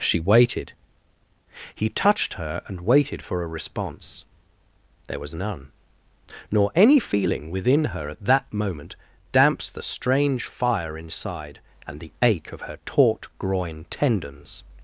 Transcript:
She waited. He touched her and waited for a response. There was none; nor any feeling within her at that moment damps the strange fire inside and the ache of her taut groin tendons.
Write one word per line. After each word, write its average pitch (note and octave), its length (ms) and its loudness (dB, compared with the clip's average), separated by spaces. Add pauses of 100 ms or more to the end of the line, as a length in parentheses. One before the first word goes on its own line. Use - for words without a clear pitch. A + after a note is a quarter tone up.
She - 180 0
waited. G2 540 4 (1000)
He A2 140 -2
touched - 460 2
her D#2+ 340 -6
and F2+ 140 -6
waited B2 400 2
for F2+ 220 -2
a E2 40 -4
response. D#2+ 760 -6 (840)
There D2 120 -6
was D2 140 -8
none; E2 340 -6 (800)
nor G#2 240 4
any A#3+ 260 6
feeling D#2+ 520 -2
within B2 400 2
her D#2 160 -4
at D2+ 160 -8
that B2+ 260 2
moment F#2 460 -4 (380)
damps C#3 360 4
the - 140 -10
strange C3+ 640 0
fire E2+ 520 -2
inside D#2+ 600 -8 (260)
and D2+ 140 -10
the - 220 -12
ache A2 320 2
of - 80 -12
her D#2 240 -10
taut - 420 2 (100)
groin F2 520 -4
tendons. D2 760 -2 (200)